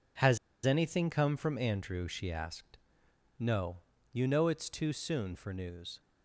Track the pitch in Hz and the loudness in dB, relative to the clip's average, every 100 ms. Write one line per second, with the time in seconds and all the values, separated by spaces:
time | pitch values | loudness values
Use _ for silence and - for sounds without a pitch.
0 | _ - 135 117 _ _ 131 147 160 180 | _ 4 6 6 _ _ 2 2 2 0
1 | 170 151 147 147 160 131 120 98 - 90 | 0 2 2 2 -2 0 0 0 -2 -4
2 | 87 - 92 80 82 - _ - _ _ | -4 -4 -4 -4 -6 -10 _ -20 _ _
3 | _ _ _ _ 117 107 87 87 _ _ | _ _ _ _ 0 0 -2 -8 _ _
4 | _ 120 127 147 165 156 - - 156 143 | _ -2 2 4 2 0 -6 -4 -4 -4
5 | - 156 95 87 104 92 90 87 85 - | -4 -2 -2 -6 -8 -6 -6 -8 -14 -16
6 | _ _ | _ _